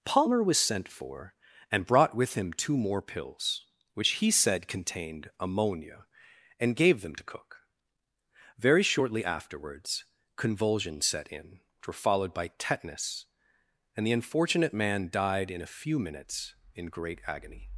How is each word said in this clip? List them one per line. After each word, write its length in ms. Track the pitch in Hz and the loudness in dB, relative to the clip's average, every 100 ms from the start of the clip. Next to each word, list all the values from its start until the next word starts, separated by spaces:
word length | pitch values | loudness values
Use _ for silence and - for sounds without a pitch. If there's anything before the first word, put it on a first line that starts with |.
Palmer 380 | - 180 220 240 | 4 4 6 4
was 160 | 202 151 | 4 4
sent 320 | - 104 78 | 2 0 -4
for, 460 | - 65 69 82 _ - - - | -10 -12 -10 -14 _ -20 -20 -2
and 140 | 104 | -2
brought 300 | 90 127 156 | 6 6 8
with 180 | 113 123 | 4 0
him 180 | 117 90 | 0 -2
two 240 | - - | -2 0
more 260 | 143 104 98 | 2 2 0
pills, 640 | - 87 67 - - - - _ _ | -2 -8 -8 -4 -4 -4 -8 _ _
which 200 | - 107 | 0 0
he 180 | - 220 | 2 4
said 360 | - 117 92 - | 4 4 2 -2
contained 640 | 104 85 92 82 78 - - | -6 -6 -6 -6 -8 -14 -6
ammonia, 680 | 92 98 107 87 76 - - - - - _ _ | -2 2 0 0 -8 -18 -20 -20 -20 -20 _ _
and 160 | 120 | 0
gave 260 | 117 175 127 | 4 4 4
them 140 | 87 | -2
to 80 | 71 | -10
Cook. 380 | - - _ - _ _ _ _ _ _ _ _ - - | -12 -14 _ -20 _ _ _ _ _ _ _ _ -20 0
Very 260 | 120 165 | 4 4
shortly 400 | 202 - 131 110 | 4 2 0 -2
afterwards 840 | 90 80 - 73 73 71 - - - _ _ - | -2 -4 -6 -12 -12 -12 -8 -8 -8 _ _ -4
convulsions 680 | 113 104 107 107 92 76 | -2 0 0 0 -2 -2
set 240 | - 78 73 | -2 -2 -8
in, 320 | 73 82 92 _ _ | -14 -14 -20 _ _
which 100 | - | -12
were 40 | |
followed 400 | - 113 98 95 | -2 2 2 2
by 160 | 87 87 _ | -4 -6 _
tetanus, 680 | - - 82 73 - - - _ _ _ _ _ _ - | -4 -4 -4 -8 -8 -10 -14 _ _ _ _ _ _ -2
and 100 | 110 | 0
the 60 | |
unfortunate 600 | 120 - 151 170 175 165 | 0 0 0 2 2 2
man 360 | 104 104 101 90 | 2 0 0 0
died 420 | 101 98 95 95 | 0 2 0 -2
in 100 | 90 | -6
a 60 | 85 | -10
few 320 | - 151 156 | -8 -4 -2
minutes 560 | 90 71 - - - - - | -2 -8 -10 -10 -10 -16 -18
in 100 | - | -12
great 360 | 87 87 82 85 - | -10 -6 -8 -6 -8
agony. 380 | 73 76 76 - | -8 -10 -16 -14